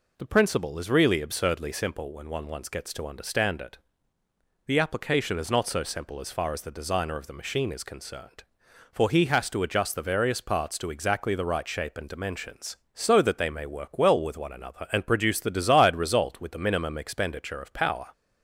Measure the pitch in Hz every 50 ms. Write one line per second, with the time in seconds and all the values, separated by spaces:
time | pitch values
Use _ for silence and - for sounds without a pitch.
0 | _ _ _ _ 143 - - 208 220 - - 110 85 73 71 82 87 95 123 156
1 | 165 127 92 78 76 73 - - - 90 85 - 76 73 73 - - 90 80 -
2 | 76 69 78 76 73 76 80 80 76 73 78 71 71 - - 85 - - - -
3 | 80 73 71 - - - - 117 107 104 87 76 64 - - - _ _ _ _
4 | _ _ _ _ _ _ _ _ _ _ _ _ _ - 135 147 160 - - 123
5 | - - 147 143 - - 101 82 78 78 120 120 113 - - 92 76 - - -
6 | 76 - 76 69 69 - - - 85 80 76 73 - 80 73 - 76 78 95 92
7 | 82 78 78 73 69 - 69 71 - - - 135 135 107 73 64 - - 71 76
8 | - - - 65 - - _ - - _ _ _ _ _ - - - _ _ -
9 | 113 104 139 170 175 127 143 127 - - - 107 90 87 - 104 98 - - 90
10 | 78 90 90 101 117 127 120 - _ - 104 82 76 - - - - 85 73 73
11 | 85 101 101 - - 117 98 90 90 85 85 78 - - - - 80 73 _ 78
12 | 76 71 - 82 95 98 90 - - - - _ - - - _ _ _ _ -
13 | - - 240 214 147 107 95 - 87 80 76 76 73 71 71 71 69 - - -
14 | 147 196 165 87 78 78 71 78 71 69 67 62 64 65 - - - - - 104
15 | - - 117 107 110 110 101 - - 113 87 92 85 104 135 156 123 92 82 82
16 | 85 87 110 120 82 65 - - 87 82 - 80 90 104 101 87 82 78 78 76
17 | 71 - - - 101 87 78 73 - - - 69 67 - _ - 165 - - 64
18 | - - _ _ _ _ _ _